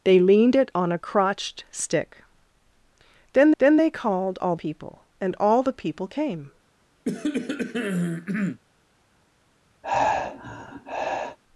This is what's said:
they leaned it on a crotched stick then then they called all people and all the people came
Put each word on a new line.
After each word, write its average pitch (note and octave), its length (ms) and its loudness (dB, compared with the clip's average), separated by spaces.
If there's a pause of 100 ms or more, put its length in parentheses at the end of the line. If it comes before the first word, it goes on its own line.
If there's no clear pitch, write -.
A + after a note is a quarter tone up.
they F#3 160 6
leaned G#3 360 6
it C4+ 180 2
on F3 180 -2
a F3 80 -4
crotched - 720 -4
stick - 520 -6 (1080)
then D4 260 6
then D4+ 180 6
they D#4+ 140 4
called F#3+ 520 -4
all F3 140 0
people - 500 -10 (160)
and F#3 200 -4
all A3+ 240 2
the C4 100 -2
people F3 340 -8
came F#3 460 -8 (4000)